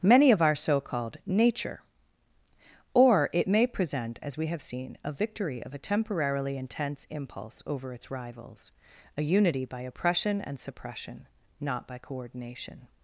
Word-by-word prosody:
Many 250 Hz, +7 st, +10 dB
of 205 Hz, -7 st, +5 dB
our 155 Hz, -1 st, +6 dB
so 145 Hz, -1 st, +3 dB
called 120 Hz, -4 st, -5 dB
nature. 230 Hz, +5 st, +2 dB, 1.1 s
Or 240 Hz, -, +7 dB
it 175 Hz, -, +2 dB
may 215 Hz, +6 st, +5 dB
present, 140 Hz, -, -3 dB
as 145 Hz, 0 st, -7 dB
we 160 Hz, -, -1 dB
have 160 Hz, -2 st, -4 dB
seen, 130 Hz, +1 st, -7 dB
a 145 Hz, -, -3 dB
victory 195 Hz, -, -3 dB
of 135 Hz, -, -12 dB
a 140 Hz, -, -10 dB
temporarily 145 Hz, -10 st, 0 dB
intense 140 Hz, +2 st, -4 dB
impulse 130 Hz, -8 st, -8 dB
over 135 Hz, -3 st, -5 dB
its 125 Hz, -1 st, -9 dB
rivals, 120 Hz, -3 st, -9 dB, 0.5 s
a -, -, 0 dB
unity 160 Hz, -5 st, +3 dB
by 125 Hz, -1 st, -9 dB
oppression 175 Hz, +10 st, +1 dB
and 140 Hz, -7 st, -7 dB
suppression, -, -, -7 dB, 0.3 s
not 140 Hz, -4 st, -3 dB
by 125 Hz, -1 st, -10 dB
coordination. 125 Hz, -1 st, -9 dB
145 Hz, 150 wpm, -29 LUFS, 130-185 Hz, 1.1 s, Many